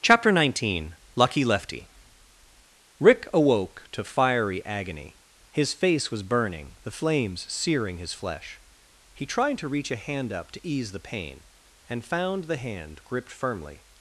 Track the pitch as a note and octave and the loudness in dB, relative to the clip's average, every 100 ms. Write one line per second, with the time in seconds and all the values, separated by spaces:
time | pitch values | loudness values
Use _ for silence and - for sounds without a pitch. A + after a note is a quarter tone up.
0 | - A#3 A3+ F#3 D3 - A2 F2 D#2 - | 6 6 8 6 4 2 0 -2 -4 -12
1 | - - B2 D3+ A#2+ G2+ - B1 - - | -10 4 4 4 2 2 0 -12 -14 -20
2 | - - - - - - _ _ _ _ | -20 -20 -20 -20 -20 -20 _ _ _ _
3 | C3 - - E3+ C#3+ A2 F#2+ - - - | 6 6 2 4 6 4 2 -8 -12 -10
4 | G#2 - B2+ B2 G#2 F#2 - G#2 F#2 D#2 | -4 2 2 2 0 -4 -6 -6 -6 -10
5 | C2+ - _ _ - - C#3+ - F#3 D#3 | -14 -20 _ _ -6 -2 -2 0 2 2
6 | - A2 F#2+ A#2+ A2 E2 C#2 - - - | -2 -6 0 0 0 -4 -12 -14 -14 -4
7 | D#3+ D3+ A2 F2 - - - D3 G#2 F2 | 0 0 0 -6 -10 -6 -2 0 -2 -6
8 | F2 - F#2+ D2 - - - - - - | -10 -8 -8 -8 -12 -18 -20 -20 -20 -20
9 | - - C#3 - C#4+ C4+ C#3 C#3+ C#3+ A#2+ | -20 -12 -4 0 0 -2 -4 -4 -4 -8
10 | - C#3 B2 F#2+ - - F3 C#3+ A2 F#2+ | -6 -6 -4 -6 -10 -12 -6 -4 -4 -10
11 | - A2 D#2 C2+ - - _ _ - A#2+ | -10 -10 -10 -14 -20 -20 _ _ -10 -10
12 | - E3+ F#3 G3 D#3+ D#3 B2 G2 D#2 D#2 | -4 -4 -2 -4 -6 -6 -6 -8 -12 -16
13 | - B2 B2 - C3 G#2 D2+ D2 - - | -8 -8 -8 -6 -4 -4 -10 -16 -20 -20